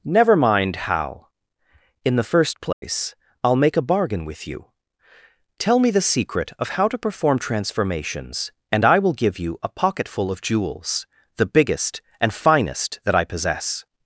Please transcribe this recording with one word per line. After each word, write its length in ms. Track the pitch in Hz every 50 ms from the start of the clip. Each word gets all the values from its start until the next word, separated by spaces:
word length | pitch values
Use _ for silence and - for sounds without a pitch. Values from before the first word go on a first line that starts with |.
| _
"Never 320 | 147 170 220 233 226 214
mind 520 | 170 135 113 104 98 98 95 87 90 -
how. 400 | - 90 80 76 69 60 - _ _ _ _ _ _ _ _ _ _ _ _ _ _ _ _ _
In 120 | 131 123
the 140 | 123 113 -
first 300 | - 170 160 - - _
place, 540 | - - 90 _ - 113 - - - - - _ _ _ _ _ -
I'll 120 | 123 127
make 220 | 131 147 156 -
a 60 | 170 131
bargain 420 | 127 175 202 190 123 107 87 78
with 220 | 78 76 - -
you. 180 | 78 67 - - _ _ _ _ _ _ _ _ _ _ _ _ _ _ _ _ _ _ _
Tell 180 | - 202 247
me 140 | 247 247 247
the 100 | 196 196
secret 500 | 175 - - 135 95 - - 90 - - -
of 120 | - 120 -
how 180 | - - 190
to 100 | 220 -
perform 400 | 233 - 214 - - - 147 135
transformations 1120 | 127 - - 117 107 98 - - - 101 95 90 78 73 - - 76 64 64 - - - - _ _ _ _ -
and 120 | 107 110
I 140 | 120 160 196
will 140 | 196 190 143
give 240 | - 120 104 92
you 200 | - 87 82 85 -
a 80 | - -
pocketful 640 | _ - - 190 190 - - - - - 98 92
of 100 | 95 -
jewels, 640 | - - 113 110 98 80 - - - - - - - _ _ _ _ _ _
the 100 | - 113
biggest 560 | - - 156 151 - 78 - - - - - _ _ _ _
and 120 | - 110 -
finest 680 | - - 160 160 147 104 73 64 - - - - - _
that 120 | 104 90
I 100 | 87 85
possess." 580 | - 92 82 87 87 78 - - - - - - _ _ _ _